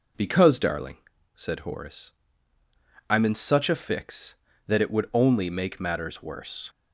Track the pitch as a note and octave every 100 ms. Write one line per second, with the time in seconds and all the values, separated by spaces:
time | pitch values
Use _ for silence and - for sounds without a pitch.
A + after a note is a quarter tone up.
0 | _ - G#2 F3 F3 C3 D#2+ D2 C2 -
1 | _ _ _ - - D#2+ - - D2 -
2 | - _ _ _ _ _ _ _ _ -
3 | _ G#2+ A2 G#2+ - C#3+ C3+ D#3+ - E2+
4 | - - - - _ _ - G#2+ G#2 G#2+
5 | G#2 A#2+ C3 A#2 F2+ F2+ F#2 - F2+ E2+
6 | E2 - D#2 D2+ - - - _ _